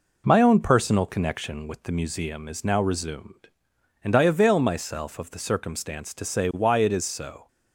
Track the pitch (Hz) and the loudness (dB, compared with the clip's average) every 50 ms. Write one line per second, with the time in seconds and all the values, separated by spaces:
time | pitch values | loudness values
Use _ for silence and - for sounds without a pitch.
0 | _ _ _ _ _ - 151 220 240 240 226 196 - - 135 113 - - 110 98 | _ _ _ _ _ 4 6 6 6 6 6 4 4 4 4 4 4 2 2 2
1 | 92 - - 101 87 87 87 - - - 76 73 78 76 78 _ _ - 87 85 | 2 0 -2 -2 -2 -2 -4 -6 -10 -10 -10 -10 -10 -12 -14 _ _ -4 -4 -2
2 | 82 78 - - 85 78 78 76 76 78 78 - - 104 101 104 98 95 90 85 | -4 -4 -4 -6 -6 -6 -8 -10 -12 -12 -12 -6 -4 -2 0 0 0 0 -2 -2
3 | 82 80 76 67 - - - _ _ _ _ _ _ _ _ _ _ _ _ _ | -6 -8 -10 -12 -14 -20 -20 _ _ _ _ _ _ _ _ _ _ _ _ _
4 | _ 104 104 127 151 175 160 160 208 226 208 165 131 107 85 - - - - 78 | _ 4 4 6 6 4 4 4 4 4 4 4 2 0 0 -2 -6 -8 -8 -8
5 | 78 73 - - 85 - - - - - 110 95 - 85 80 - - - 78 76 | -8 -10 -10 -12 -12 -12 -12 -12 -4 -2 -2 -2 -2 -8 -10 -8 -10 -10 -10 -10
6 | 73 - - - - - - 113 92 90 90 90 110 113 120 117 110 104 98 92 | -12 -14 -12 -10 -10 -6 -4 -2 -2 -2 -2 0 0 2 2 2 2 2 0 -2
7 | - - - - 78 67 - - - _ _ _ _ _ | -4 -6 -8 -10 -12 -14 -14 -18 -20 _ _ _ _ _